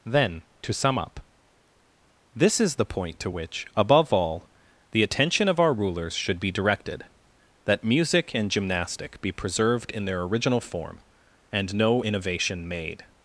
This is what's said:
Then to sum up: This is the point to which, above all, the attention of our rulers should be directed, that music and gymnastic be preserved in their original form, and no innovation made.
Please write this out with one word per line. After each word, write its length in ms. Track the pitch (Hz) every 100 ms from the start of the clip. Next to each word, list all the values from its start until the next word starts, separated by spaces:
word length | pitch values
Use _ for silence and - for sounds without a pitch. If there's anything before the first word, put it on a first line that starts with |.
Then 360 | 113 139 113 82 - _
to 100 | -
sum 240 | 107 135 127
up: 240 | 82 - - _ _ _ _ _ _ _ _ _ _
This 240 | 117 196 -
is 160 | 208
the 100 | -
point 360 | 107 - 87 80
to 100 | 101
which, 380 | 90 82 - - -
above 360 | 101 147 156
all, 360 | 101 82 85 - _ _ _ _
the 100 | 113
attention 460 | 107 - 151 - 202
of 120 | 170
our 140 | 165
rulers 400 | 117 101 85 82
should 260 | - - 87
be 120 | 95
directed, 520 | 92 98 101 - 76 - _ _ _ _ _
that 200 | - 101
music 500 | 113 135 165 180 -
and 160 | 117 104
gymnastic 720 | 107 95 90 87 - - -
be 120 | 98
preserved 580 | - 98 - 110 120 -
in 140 | 110
their 180 | 98 92
original 380 | 90 113 135 123
form, 420 | - 87 80 85 _ _ _ _ _
and 220 | 104 98
no 300 | 104 110 123
innovation 680 | 107 104 92 87 - 90 85
made. 380 | 87 82 82 - _